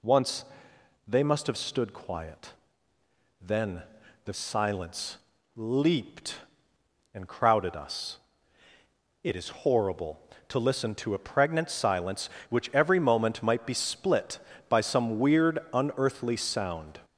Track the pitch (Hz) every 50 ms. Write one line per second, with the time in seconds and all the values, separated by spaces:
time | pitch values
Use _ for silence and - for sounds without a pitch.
0 | - 110 131 139 127 - - - - - - - - - - _ _ _ _ _
1 | _ - 104 131 143 147 147 143 - - 113 - - - - 135 120 101 - -
2 | - - 90 82 80 80 76 _ - - - _ _ _ _ _ _ _ _ _
3 | _ _ _ _ _ _ _ _ 95 90 104 110 113 101 90 87 87 - - -
4 | - - - _ _ - - - - - - 107 104 104 101 92 90 82 - -
5 | - - - - _ _ _ _ _ _ _ 117 110 113 127 135 147 165 - 240
6 | - - - - - - - - - _ _ _ _ _ _ _ _ _ _ _
7 | _ _ - 98 92 - - - 127 113 110 107 95 90 - 76 71 - - -
8 | - - - - _ _ _ _ _ _ _ _ _ - - _ _ _ _ _
9 | _ _ _ _ - 165 95 90 - - - - - 147 127 113 104 95 87 -
10 | 87 78 76 - - _ - - _ _ - 131 117 131 131 - - 110 104 -
11 | - 110 101 - - - - 143 139 160 165 160 165 - - - - 107 95 90
12 | 87 95 98 - - - - - - _ 117 123 - - - 139 156 165 185 180
13 | 156 123 117 113 110 110 110 - - 113 113 117 - - 120 - - - - -
14 | - 190 160 104 - - - - - - - - _ _ 120 110 107 - - 131
15 | 120 113 110 107 127 143 151 160 165 165 156 151 - - - 123 135 147 - -
16 | 135 135 - - 120 120 120 110 - - - 120 98 90 85 80 78 78 76 -
17 | - _ _